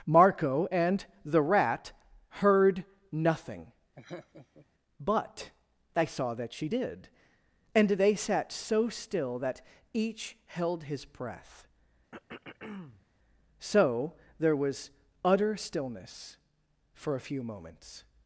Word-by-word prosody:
Marco 165 -1 +6
and 180 +2 +1 0.2
The 160 +2 +4
Rat 200 +8 +2 0.4
heard 195 -2 +5 0.3
nothing, 155 - -2 1.3
but - - -2 0.4
they 165 -1 +2
saw 125 -6 -4
that 115 -1 -8
she 155 +5 -6
did 245 +7 -5 0.6
and 215 -2 +6
they 205 +1 +4
sat 200 +1 -1
so 220 +1 0
still 195 - -4
that 130 -1 -5 0.3
each 225 -1 -4
held 170 -2 -4
his 145 -1 -8
breath. 130 -5 -14 1.9
So 155 - +2 0.3
there 155 -1 +3
was 140 -1 -3 0.3
utter 205 +3 +4
stillness 165 - -8 0.6
for 150 -3 -4
a - - -5
few 135 0 -7
moments. 80 -8 -14
165 Hz, 100 wpm, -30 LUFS, 135-200 Hz, 1.9 s, Marco